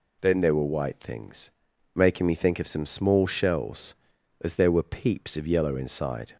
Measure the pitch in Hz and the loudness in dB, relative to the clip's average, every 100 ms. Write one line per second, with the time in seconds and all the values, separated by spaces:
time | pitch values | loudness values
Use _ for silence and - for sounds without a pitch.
0 | _ _ 95 92 85 76 73 76 69 - | _ _ 2 4 2 2 0 -2 -4 -8
1 | - 57 50 - - _ _ _ _ 85 | -12 -12 -10 -14 -14 _ _ _ _ 2
2 | 92 - 87 82 92 87 85 78 76 - | 2 4 0 2 0 0 -4 -4 -4 0
3 | 98 98 92 - 95 80 53 - - - | 2 4 2 0 0 0 -4 -10 -12 -14
4 | _ _ _ _ 85 - 87 85 - - | _ _ _ _ -6 2 4 4 0 -4
5 | 127 - - 78 76 85 76 65 64 - | -2 -2 -6 -6 0 0 0 -4 -6 -4
6 | 69 58 60 | -4 -6 -10